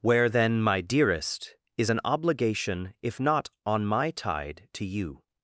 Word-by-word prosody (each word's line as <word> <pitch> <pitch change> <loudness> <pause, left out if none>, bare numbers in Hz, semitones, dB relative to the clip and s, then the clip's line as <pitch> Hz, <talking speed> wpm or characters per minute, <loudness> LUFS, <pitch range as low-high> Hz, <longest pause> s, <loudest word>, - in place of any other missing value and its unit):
Where 120 +1 +5
then, 115 -2 +3
my 95 -3 +3
dearest, 120 - 0 0.2
is 115 -1 +2
an 115 0 +2
obligation, 110 - 0
if 120 +2 -5
not 150 +2 +2 0.2
on 105 0 +1
my 110 +10 +1
tide 75 - -6
to - - -7
you? 95 -8 -6
110 Hz, 155 wpm, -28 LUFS, 95-125 Hz, 0.2 s, Where